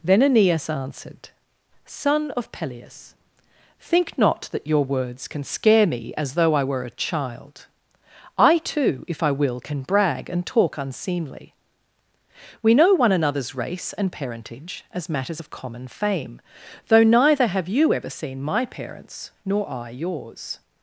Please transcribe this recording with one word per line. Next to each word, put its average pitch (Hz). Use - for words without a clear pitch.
Then 190
Aeneas 208
answered, -
"Son 302
of -
Peleus, -
think -
not 185
that -
your 151
words 127
can 143
scare 220
me 135
as 135
though 165
I 139
were 131
a 123
child. 139
I 269
too, 233
if 170
I 156
will, 139
can 143
brag 156
and 175
talk -
unseemly. 143
We 226
know 349
one 254
another's 147
race 127
and 190
parentage 123
as -
matters 151
of -
common 123
fame, 160
though 220
neither 247
have 180
you 247
ever 139
seen 135
my 175
parents -
nor 196
I 120
yours. 127